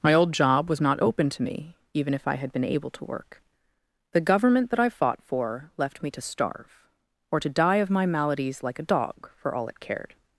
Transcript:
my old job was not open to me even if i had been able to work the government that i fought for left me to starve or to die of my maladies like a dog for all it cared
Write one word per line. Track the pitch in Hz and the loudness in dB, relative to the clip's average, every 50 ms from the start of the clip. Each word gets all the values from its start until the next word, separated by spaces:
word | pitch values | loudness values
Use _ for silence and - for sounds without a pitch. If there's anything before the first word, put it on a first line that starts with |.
| - | 6
my | 151 156 | 6 6
old | 160 175 170 156 | 6 6 4 4
job | - 147 131 131 135 160 | 2 4 4 4 4 2
was | 170 156 143 | 0 0 2
not | 151 139 143 - | 2 2 4 4
open | 185 220 220 - 151 139 | 2 2 2 2 0 0
to | - - 127 | 0 -2 -4
me | - - - 151 165 - _ _ _ _ | -4 -4 -8 -10 -14 -20 _ _ _ _
even | 151 139 143 139 | -4 -2 -2 -4
if | 139 - | -2 -2
i | 143 139 | -4 -4
had | 135 139 131 | -4 -6 -6
been | - 127 127 | -4 -4 -2
able | - - 147 - 127 | 0 -2 -2 -4 -6
to | - - - | -12 -12 -10
work | - - - - _ - _ _ _ _ _ _ _ _ _ _ _ _ _ _ _ _ | -10 -10 -10 -10 _ -20 _ _ _ _ _ _ _ _ _ _ _ _ _ _ _ _
the | 175 | 0
government | 160 196 190 202 226 247 247 254 254 240 | 2 4 2 4 4 4 4 2 2 0
that | - 233 | 0 0
i | 240 | 0
fought | 240 - - 147 123 - _ | 0 0 0 0 0 0 _
for | _ _ 135 127 120 110 113 127 147 156 _ | _ _ -4 -4 -2 -4 -6 -8 -12 -14 _
left | - 143 139 - - | -6 -6 -6 -4 -8
me | - 147 | -10 -10
to | - 127 | -8 -10
starve | - - - - 123 92 - - 117 _ - _ _ _ _ _ _ _ _ _ _ _ | -12 -12 -4 -4 -4 -4 -4 -10 -18 _ -20 _ _ _ _ _ _ _ _ _ _ _
or | - 156 | -4 -2
to | - 151 | -2 -2
die | 135 - 160 180 190 | 0 2 2 4 4
of | 214 202 185 | 2 2 0
my | 196 190 190 | 0 0 0
maladies | 180 165 151 147 147 147 143 135 131 131 - - | 0 0 0 0 -2 -2 -2 -4 -6 -6 -6 -8
like | 123 127 - | -8 -8 -8
a | 156 - | -2 0
dog | 196 147 117 - - - - - _ | 0 0 0 -4 -8 -14 -18 -20 _
for | _ _ 139 - | _ _ -6 -6
all | 127 117 | -6 -8
it | 113 - _ | -8 -10 _
cared | - - 104 - - _ - _ _ _ _ | -10 -8 -8 -8 -8 _ -20 _ _ _ _